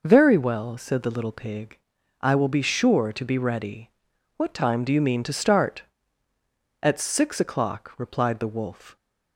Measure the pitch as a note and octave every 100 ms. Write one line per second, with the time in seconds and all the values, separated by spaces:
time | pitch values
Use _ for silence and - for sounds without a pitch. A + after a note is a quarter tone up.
0 | D#3 B3 D4+ F#3+ B2 A2+ A#2 A#2+ - C3
1 | A#2+ A#2 A2 - - G#2 G#2+ - _ _
2 | _ _ C3 C#3 C#3 C#3+ C3 - B3+ F3+
3 | A2 - B2 C3 B2 A#2 G#2 G#2+ A#2 _
4 | _ _ _ _ D#4+ - B2+ A#2 B2 D3
5 | C#3+ B2 A#2+ C#3 - G3+ C#3 - _ _
6 | _ _ _ _ _ _ _ _ D3 D3
7 | - - D4+ - - - G#2+ G#2 - -
8 | A#2+ - B2 A2 A2 A2+ G#2+ F#2 - _
9 | _ _ _